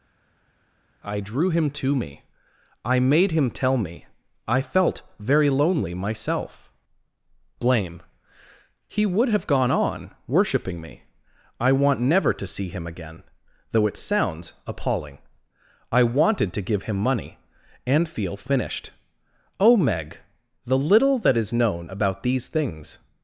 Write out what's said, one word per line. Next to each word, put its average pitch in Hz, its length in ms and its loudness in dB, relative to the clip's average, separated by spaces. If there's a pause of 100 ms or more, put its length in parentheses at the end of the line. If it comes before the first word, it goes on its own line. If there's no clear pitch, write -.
(1040)
I 104 160 -4
drew 113 300 -2
him 160 220 0
to 139 240 -2
me. 78 280 -6 (640)
I 123 140 2
made 156 340 2
him 143 180 2
tell 131 260 0
me. 87 280 -6 (420)
I 123 140 2
felt 165 400 0 (180)
very 143 300 2
lonely 135 440 0
myself. 110 800 -6 (880)
blame. 101 440 0 (880)
He 214 160 0
would 208 240 2
have 208 240 0
gone 131 180 2
on 95 420 -2 (140)
worshipping 117 540 0
me. 76 220 -14 (580)
I 127 100 4
want 135 300 2
never 143 320 2
to - 140 -4
see 98 220 -4
him 87 160 -6
again, 80 380 -10 (480)
though 107 160 4
it 104 80 -2
sounds 101 580 -4 (140)
appalling. 85 520 -4 (720)
I 123 140 4
wanted 123 500 2
to 95 160 -4
give 104 140 0
him 104 140 -2
money 101 400 -2 (500)
and 156 220 2
feel 92 260 -4
finished. - 560 -4 (680)
Oh, 233 160 6
Meg, 85 400 -2 (480)
the 127 120 2
little 226 420 4
that 139 180 2
is 110 160 -2
known 92 360 0
about 98 360 -2
these 127 240 -2
things!" 85 500 -4 (260)